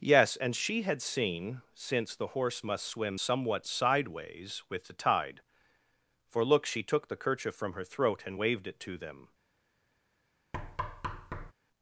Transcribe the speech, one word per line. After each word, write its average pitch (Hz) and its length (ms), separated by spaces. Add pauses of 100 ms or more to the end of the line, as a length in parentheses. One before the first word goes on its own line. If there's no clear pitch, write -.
Yes, 135 320
and 123 200
she 220 260
had 185 180
seen, 107 640 (140)
since - 400
the 104 180
horse 123 300
must 104 240
swim 104 320
somewhat 120 500
sideways 92 1040
with 92 200
the 90 40
tide, 80 480 (880)
for 117 160
look, 147 220
she 110 160
took - 260
the 101 80
kerchief 127 380
from 98 180
her 92 120
throat 110 420
and 95 120
waved 107 300
it - 140
to 92 160
them. 71 320 (2500)